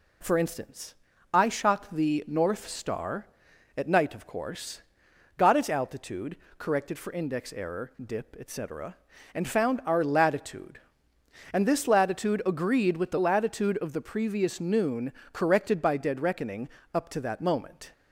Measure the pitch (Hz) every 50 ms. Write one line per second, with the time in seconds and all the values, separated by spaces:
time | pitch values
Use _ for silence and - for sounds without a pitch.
0 | _ _ _ _ - - 180 165 170 160 - - - - - - - - - _
1 | _ _ _ _ _ _ - 175 202 233 - - - 208 202 190 - - 175 156
2 | 156 151 151 147 - - 147 156 165 190 214 208 - - - - - - - -
3 | 82 92 131 202 - _ _ _ _ _ - _ _ _ _ - 123 147 180 180
4 | 156 139 - 110 - - - 92 76 92 170 - - - - - - _ _ _
5 | _ _ _ _ _ _ _ - 190 - 254 294 - - 156 139 127 - - -
6 | - - 107 92 104 151 180 - - - - _ - 165 151 139 139 - 165 -
7 | - - - 175 165 139 127 123 - - - - 95 82 87 92 123 135 _ -
8 | 127 110 117 110 - _ - - - - - - 110 - 80 76 76 151 - _
9 | _ _ - - - - - - 180 - - 220 220 247 262 233 - 165 165 170
10 | 160 143 147 156 160 156 143 139 - - - - - - - - _ _ _ _
11 | _ _ _ _ _ _ _ - - - - 185 202 220 294 285 - 220 220 196
12 | 190 185 185 185 - 208 208 208 - 190 180 143 170 190 254 262 208 180 170 160
13 | 180 - - 170 185 170 185 214 220 220 - - 208 202 196 - 175 160 139 160
14 | - - - 208 220 220 202 208 190 170 - - 170 170 208 226 196 143 120 117
15 | 120 131 - - - - - - 185 165 180 208 208 - 214 165 151 165 147 139
16 | 131 151 135 131 143 175 180 - 147 110 98 107 123 147 - - - _ - 170
17 | 165 - - 160 127 120 110 - 160 180 165 120 - 95 - _ - - - _
18 | _ _